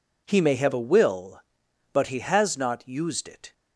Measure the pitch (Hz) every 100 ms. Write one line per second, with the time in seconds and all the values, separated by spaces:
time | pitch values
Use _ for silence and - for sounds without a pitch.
0 | _ _ - 202 156 123 139 127 117 196
1 | 160 95 92 - _ _ _ _ _ 139
2 | 135 127 131 196 208 135 127 120 - 131
3 | 165 131 - - - _ _